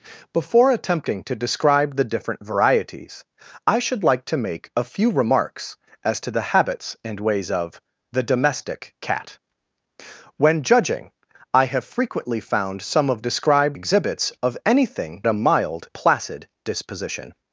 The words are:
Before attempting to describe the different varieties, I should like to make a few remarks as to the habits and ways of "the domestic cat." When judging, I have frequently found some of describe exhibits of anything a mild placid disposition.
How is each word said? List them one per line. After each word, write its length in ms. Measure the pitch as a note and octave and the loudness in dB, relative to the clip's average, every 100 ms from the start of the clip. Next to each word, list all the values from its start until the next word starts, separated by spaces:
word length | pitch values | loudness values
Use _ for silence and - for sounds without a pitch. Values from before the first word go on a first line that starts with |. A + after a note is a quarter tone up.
| - - - | -20 -20 -4
Before 380 | E3+ D#3 A#3 C4 | -4 2 4 6
attempting 520 | A#3+ - E3+ - G2+ | 2 0 -2 -2 -6
to 100 | - | -4
describe 600 | A#2 A#2+ - D3+ C#3+ D3 | -4 -4 2 4 4 2
the 80 | C3+ | -2
different 400 | A#2+ A2 - G#2+ | -2 -2 -4 -8
varieties, 800 | G#2 G2+ A#2 B2 F2+ D2+ - - _ _ - - - | -4 2 4 2 0 -12 -16 -20 _ _ -20 -4 0
I 100 | A3 | 0
should 260 | - A#3+ | -2 0
like 220 | E3 B2+ | 2 2
to 180 | - D3+ | 0 -4
make 280 | G#2 E2+ - | -2 -6 -4
a 80 | - | -4
few 280 | C3 - A#3 | -4 0 0
remarks 640 | D#3+ A2+ B2+ E2 - - - _ _ | 2 2 2 0 -8 -16 -16 _ _
as 160 | - - | -4 -2
to 100 | - | -4
the 100 | A2+ | -4
habits 560 | - F#3+ A#2 F2+ - - | 2 2 2 -4 -8 -10
and 160 | A2+ G2+ | -8 -2
ways 320 | G#2+ G#2 F#2 | 0 0 -2
of 280 | F#2+ E2+ - _ _ _ | -4 -4 -10 _ _ _
"the 120 | B2+ | -4
domestic 720 | A#2 B2+ C#3+ C3 - - - _ | 0 2 2 -2 -8 -10 -12 _
cat." 360 | - G2+ - - _ _ _ _ _ - - - - - | -4 -4 -4 -20 _ _ _ _ _ -20 -20 -20 -20 2
When 260 | D3 D#3+ | 2 2
judging, 480 | B2+ B3 F3 A#1 - _ _ _ - | 4 2 4 -4 -6 _ _ _ 0
I 120 | C3 | 2
have 200 | C3 C3 | 4 0
frequently 540 | - - B3 - - A#2 | -2 -4 -2 -4 -4 -4
found 420 | - A2 G2 F#2+ | -2 -2 -2 -6
some 300 | - D#3+ C3+ | 0 2 2
of 100 | A#2+ | 0
describe 600 | A#2 - - C#3+ D3 | -2 -2 2 2 2
exhibits 600 | C#3+ - G3 - - - - | -4 0 0 0 -4 -6 -2
of 160 | B2+ A#2+ | -4 -2
anything 600 | - B3+ B3+ - D#2+ G2+ A#2 | 2 2 2 -2 -8 -2 -2
a 60 | |
mild 560 | G#2 C3 D#3 F2 E2 - | 2 2 2 0 -6 -12
placid 540 | - E3 C#3 - D2 - _ | -2 0 0 -4 -12 -14 _
disposition. 720 | - E2+ - F#2 F2+ - B1+ - _ | -8 -8 -8 -8 -8 -8 -12 -20 _